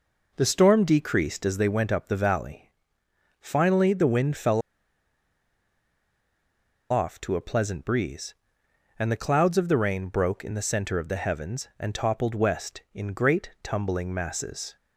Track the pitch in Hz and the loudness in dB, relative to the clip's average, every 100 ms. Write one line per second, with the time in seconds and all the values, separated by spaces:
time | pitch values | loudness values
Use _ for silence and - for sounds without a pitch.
0 | _ _ _ - 135 - 185 220 170 151 | _ _ _ -2 -2 6 6 6 4 2
1 | - 104 73 - 98 95 104 107 110 92 | 4 0 0 -2 -4 0 0 0 0 -2
2 | - 98 101 92 60 - _ _ _ _ | -2 0 0 0 -4 -16 _ _ _ _
3 | _ _ _ _ - 143 180 185 190 196 | _ _ _ _ -4 0 2 4 2 4
4 | 156 117 139 143 123 110 - _ _ _ | 2 4 0 0 0 0 -2 _ _ _
5 | _ _ _ _ _ _ _ _ _ _ | _ _ _ _ _ _ _ _ _ _
6 | _ _ _ _ _ _ _ _ _ 123 | _ _ _ _ _ _ _ _ _ -2
7 | 85 - - 127 - 120 104 85 85 123 | -2 -8 -4 -4 -2 -2 -2 -4 -2 -2
8 | 80 69 - _ _ _ _ _ _ _ | -2 -8 -16 _ _ _ _ _ _ _
9 | 113 113 - 143 180 180 175 143 104 95 | -2 -2 2 4 4 2 2 2 2 -2
10 | 92 98 90 - - 107 - 107 98 90 | -4 0 0 -2 -6 -6 -2 -2 -2 -4
11 | 78 95 101 76 76 131 - _ 104 101 | -4 -4 -4 -4 -6 -8 -10 _ -8 -2
12 | 113 110 120 110 110 87 - - _ - | -2 0 -2 2 0 0 -8 -16 _ -10
13 | 101 95 127 170 - _ - 107 98 90 | -8 0 0 0 -4 _ -6 -4 -2 -2
14 | 90 90 85 - 50 - - - _ | -2 -4 -6 -8 -10 -10 -14 -16 _